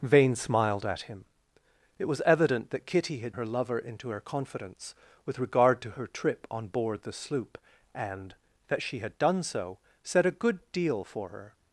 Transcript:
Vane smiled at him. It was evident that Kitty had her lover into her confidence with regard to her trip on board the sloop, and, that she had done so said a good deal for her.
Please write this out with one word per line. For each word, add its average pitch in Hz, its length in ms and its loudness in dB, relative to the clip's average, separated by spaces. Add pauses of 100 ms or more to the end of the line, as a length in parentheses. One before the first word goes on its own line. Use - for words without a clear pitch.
Vane 131 340 8
smiled 110 480 2
at 95 200 -4
him. 98 220 -14 (720)
It - 60 -2
was 147 200 -2
evident 147 460 4
that - 160 -6
Kitty 165 320 0
had 113 160 -8
her 120 140 -6
lover 120 340 -2
into 117 300 -10
her 104 100 -6
confidence - 760 -8 (320)
with 127 140 -6
regard 123 440 4
to 110 80 -10
her 123 160 -10
trip - 440 -4
on 110 160 -6
board 110 360 -4
the 107 100 -10
sloop, - 440 -6 (380)
and, 98 400 -8 (320)
that - 160 -4
she 123 160 -8
had 104 180 -8
done 175 260 2
so 95 340 -6 (260)
said 180 220 2
a 180 60 4
good 233 280 0 (140)
deal 147 320 0
for 98 240 -8
her. 101 240 -16 (180)